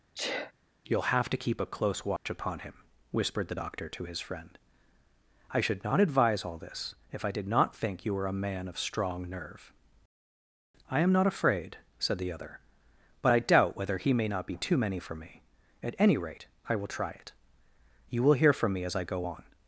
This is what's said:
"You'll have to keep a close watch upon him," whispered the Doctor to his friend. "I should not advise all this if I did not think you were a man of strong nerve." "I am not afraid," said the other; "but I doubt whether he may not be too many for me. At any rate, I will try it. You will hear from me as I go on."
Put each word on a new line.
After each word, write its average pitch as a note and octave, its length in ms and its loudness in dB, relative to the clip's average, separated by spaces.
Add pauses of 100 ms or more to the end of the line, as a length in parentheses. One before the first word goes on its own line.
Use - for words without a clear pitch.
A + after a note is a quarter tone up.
(880)
"You'll A2 260 0
have B2 160 2
to C3 60 0
keep - 240 -2
a F#2+ 60 0
close - 380 -2
watch G2 260 -4
upon F2 300 -4
him," - 140 -12 (360)
whispered G#2 380 0
the F2 100 -4
Doctor E2 320 -8
to - 160 -8
his E2+ 160 -8
friend. E2+ 380 -10 (920)
"I B2 120 0
should G2 200 0
not C3 200 2
advise B2+ 420 4
all E2+ 140 -6
this - 360 -12 (160)
if - 140 -6
I G2+ 80 0
did G2 160 -4
not A#2+ 260 2
think G2 300 -4
you G#2 100 -2
were G2 120 -2
a F#2+ 80 -2
man G2 340 -4
of F2 100 -10
strong F2+ 520 -4
nerve." - 420 -12 (1200)
"I C3+ 80 0
am F#3 140 4
not F#3 120 4
afraid," G2+ 520 0 (220)
said - 180 0
the F2+ 160 -4
other; - 260 -12 (600)
"but C3 120 6
I A#2+ 100 6
doubt A#2 360 4
whether F#2+ 220 -2
he C3+ 160 2
may A2+ 120 2
not G2 200 -4
be F2 100 -6
too D3+ 220 2
many G2 200 0
for - 160 -8
me. - 280 -14 (400)
At A#2+ 160 -6
any G3 180 6
rate, E2 300 -6 (200)
I A2+ 100 2
will G2+ 120 -4
try F2 220 -4
it. - 220 -16 (760)
You A#2+ 140 0
will C#3+ 100 8
hear C#3+ 220 6
from G2+ 180 0
me F#2 100 -2
as F2+ 120 -4
I F#2 100 0
go F2+ 220 -4
on." F2 180 -8 (240)